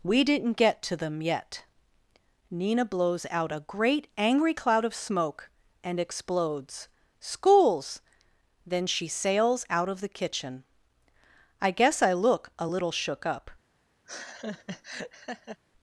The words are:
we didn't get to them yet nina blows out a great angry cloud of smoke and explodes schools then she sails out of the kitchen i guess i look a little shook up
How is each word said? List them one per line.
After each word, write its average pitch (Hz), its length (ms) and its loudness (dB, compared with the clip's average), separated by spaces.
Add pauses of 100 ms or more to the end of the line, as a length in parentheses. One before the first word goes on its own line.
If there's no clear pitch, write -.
we 233 200 4
didn't 240 300 2
get 220 300 4
to - 120 -6
them 156 260 -6
yet 160 420 -4 (880)
nina 208 360 0
blows 175 440 0
out 165 220 -2
a 151 80 -6
great 233 480 -2 (100)
angry 277 380 2
cloud 226 280 2
of 226 120 -4
smoke - 560 -4 (320)
and 180 160 -4
explodes 170 880 -4 (320)
schools 320 800 4 (640)
then 180 220 -2
she 175 200 -4
sails 214 600 0
out 180 200 0
of 190 120 -8
the 196 80 -6
kitchen 135 540 -6 (960)
i 196 80 2
guess 247 320 4
i 196 120 4
look 190 440 2
a 165 100 -4
little 170 280 -2
shook - 320 -6
up - 260 -4 (2250)